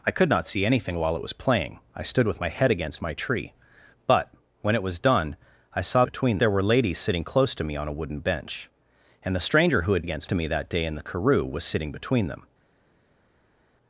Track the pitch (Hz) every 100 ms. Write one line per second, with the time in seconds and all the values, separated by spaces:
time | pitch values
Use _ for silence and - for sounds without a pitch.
0 | - - 180 98 - 101 98 131 - 87
1 | 80 82 - - - 113 69 - _ -
2 | - - 110 87 87 - 131 90 78 -
3 | 85 76 - 110 64 _ _ - - _
4 | - 113 - - _ _ 104 110 92 87
5 | 135 117 78 - _ _ _ 92 87 127
6 | 123 - 127 98 113 98 98 123 113 82
7 | - 87 78 131 135 - 78 73 76 73
8 | 76 71 95 80 50 - - _ _ _
9 | _ _ 92 92 - 151 175 120 87 92
10 | 85 78 - 95 78 78 71 87 80 76
11 | - 90 113 117 65 73 - 92 76 65
12 | - 127 87 55 - _ _ _ _ _
13 | _ _ _ _ _ _ _ _